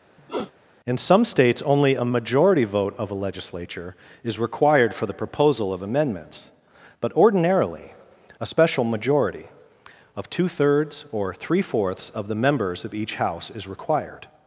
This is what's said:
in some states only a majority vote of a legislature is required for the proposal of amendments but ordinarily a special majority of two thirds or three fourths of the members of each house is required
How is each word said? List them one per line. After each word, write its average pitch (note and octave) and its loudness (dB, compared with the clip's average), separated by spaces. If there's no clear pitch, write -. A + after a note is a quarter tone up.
in B2 -2
some G3 6
states B2 4
only C#3+ 4
a B2 -2
majority B2 2
vote G2+ 0
of G#2 -4
a G2+ -6
legislature F2+ -10
is G#2+ -4
required A#2+ 2
for - -4
the G2 -8
proposal A2+ 0
of F2+ -6
amendments G2+ -4
but A#2 -4
ordinarily E3 2
a A2+ -4
special D#3+ 2
majority A2+ 0
of G#2 -10
two F3 -2
thirds D3 0
or G2 -4
three F3 -2
fourths G2 -4
of G#2 -8
the G#2+ -4
members A2 -2
of G2+ -10
each G#2+ -6
house F2+ -4
is G2+ -12
required F#2+ -6